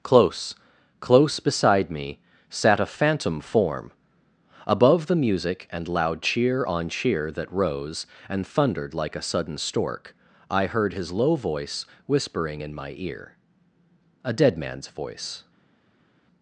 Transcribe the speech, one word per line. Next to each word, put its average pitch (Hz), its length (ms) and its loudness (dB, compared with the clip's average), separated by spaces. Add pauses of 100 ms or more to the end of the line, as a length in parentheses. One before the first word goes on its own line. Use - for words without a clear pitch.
Close, - 520 4 (460)
close 135 380 6
beside 101 520 2
me, 71 300 -8 (280)
sat 107 320 2
a 95 60 2
phantom 143 540 -2
form; 71 520 0 (720)
Above 131 400 4
the 180 100 2
music 92 540 0
and 85 180 -6
loud 82 340 0
cheer 127 420 0
on 85 240 -2
cheer 80 420 -2
That 76 200 -8
rose, 80 560 -2 (220)
and 95 180 -4
thundered 78 480 0
like 76 200 -2
a 80 80 -6
sudden 80 360 -4
stork, - 560 -6 (340)
I 98 180 0
heard 104 260 0
his 87 180 -6
low 123 240 2
voice 78 500 -6 (220)
whispering 80 560 -2
in 76 140 -8
my 71 220 -10
ear. 60 400 -10 (840)
A 120 100 -4
dead 113 260 4
man's 67 300 -8
voice. - 560 -10 (960)